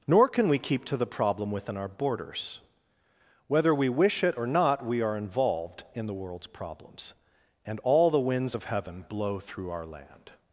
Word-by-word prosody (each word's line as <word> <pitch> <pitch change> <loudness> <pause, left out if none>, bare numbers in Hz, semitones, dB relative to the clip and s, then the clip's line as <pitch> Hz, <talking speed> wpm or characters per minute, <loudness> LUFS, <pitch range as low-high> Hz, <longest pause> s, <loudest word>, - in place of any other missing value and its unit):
Nor - - +9
can 235 -5 +2
we 145 - +5
keep 135 0 -2
to 140 - -2
the 120 - +1
problem 105 -1 -1
within 100 0 -6
our 100 0 -5
borders. 115 +5 -5 0.9
Whether 160 +2 +4
we 135 -2 +2
wish 190 +12 +3
it 175 -1 +3
or 120 0 -3
not 140 -2 +3
we 120 +1 -1
are 105 -1 0
involved 95 -5 -2
in 115 -2 -6
the 105 - -5
world's 90 -3 -9
problems, - - -11 0.5
and 110 0 -7
all 155 +6 +6
the 150 -2 +3
winds 130 -1 -1
of 115 -5 -5
heaven 90 -2 -6
blow 105 -2 -4
through 95 -2 -10
our 85 -1 -7
land. 75 -3 -18
115 Hz, 190 wpm, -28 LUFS, 100-140 Hz, 0.9 s, Nor